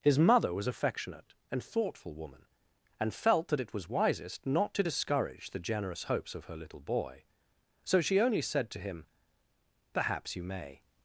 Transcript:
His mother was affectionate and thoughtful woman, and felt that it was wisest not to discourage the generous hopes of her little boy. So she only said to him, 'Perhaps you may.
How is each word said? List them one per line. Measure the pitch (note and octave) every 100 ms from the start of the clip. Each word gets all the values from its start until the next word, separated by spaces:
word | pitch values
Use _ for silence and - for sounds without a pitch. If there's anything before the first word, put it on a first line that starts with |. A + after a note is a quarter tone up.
His | D3 C3+
mother | E3+ A#3+ A#2
was | F2+ G#2
affectionate | - C3+ - - D#2 - - _
and | C3
thoughtful | - A3+ G3+ - F2
woman, | D#2 D#2 C2+ - _ _ _ _ _
and | G#2+
felt | - A3+ F3+ E3+
that | C#3
it | A#2+
was | G#2+ E2+
wisest | C3 G#3 F#2+ E2 - C3+
not | D3 G3+
to | -
discourage | E3+ - - C#3+ E2+ C2 -
the | F#2
generous | E2 G#2+ G2 E2+
hopes | - A2 -
of | E2 -
her | E2
little | D#2 D#2
boy. | D2+ A#2+ C#2 C2+ _ _ _ _ _ _
So | - F#3
she | - F#3+
only | B3 G3+
said | - C#3+ A#2
to | G2+
him, | G2 E2+ D2+ _ _ _ _ _ _ _ _
'Perhaps | - - D#2+ - F#2
you |
may. | F2+ F#2+ D2 C2+ _ _